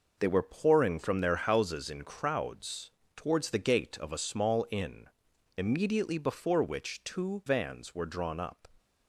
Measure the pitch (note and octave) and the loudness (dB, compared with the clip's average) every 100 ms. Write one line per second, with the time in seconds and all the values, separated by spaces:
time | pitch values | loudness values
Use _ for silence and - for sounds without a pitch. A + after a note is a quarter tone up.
0 | _ _ G2 F#2 - - D3+ D#3 A2+ E2 | _ _ 2 2 0 0 6 6 6 0
1 | - F#2+ F2+ E2+ - A2+ G2 D#2 C#2 C#2+ | -2 0 2 2 4 4 2 -4 -8 -12
2 | D2 - D3 D3 B1+ - - - - _ | -12 -6 -4 -2 -4 -8 -12 -12 -14 _
3 | _ - D3 D#3+ - G#2+ F#2 A#2+ - - | _ -8 0 0 0 -2 4 2 2 -10
4 | D2+ D#2 - G#2 G#2+ A2+ - G2+ D#2+ A1+ | -8 -6 -4 0 2 2 0 -4 -4 -8
5 | A1+ _ _ _ _ - F#2+ D3 G3+ A3 | -20 _ _ _ _ -4 0 2 2 0
6 | - E3 C#3+ - E3+ F3 F2+ C#2+ - - | 0 -2 -2 -2 2 4 4 -2 -6 -10
7 | - - F#3 G3 - C3 D2 B1+ B1+ F2 | -8 -4 -4 -4 0 0 0 -8 -10 -6
8 | E2 F2 E2+ D#2+ F2 - - - _ _ | -6 -4 -4 -4 -6 -10 -20 -20 _ _